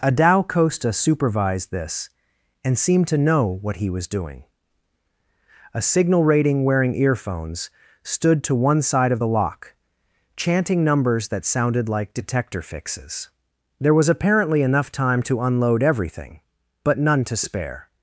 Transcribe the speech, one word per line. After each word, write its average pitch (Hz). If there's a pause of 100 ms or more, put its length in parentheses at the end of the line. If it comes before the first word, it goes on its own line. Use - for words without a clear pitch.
Adao 160
Costa 160
supervised 104
this 82 (540)
and 131
seemed 180
to 151
know 143
what 104
he 98
was 90
doing. 76 (1300)
A 117
signal 175
rating 147
wearing 131
earphones 90 (320)
stood 160
to 139
one 143
side 127
of 117
the 117
lock 110 (640)
chanting 175
numbers 123
that 98
sounded 120
like 107
detector 117
fixes. - (520)
There 147
was 156
apparently 170
enough 135
time 127
to 120
unload 123
everything 85 (420)
but 143
none 147
to 113
spare. 71 (140)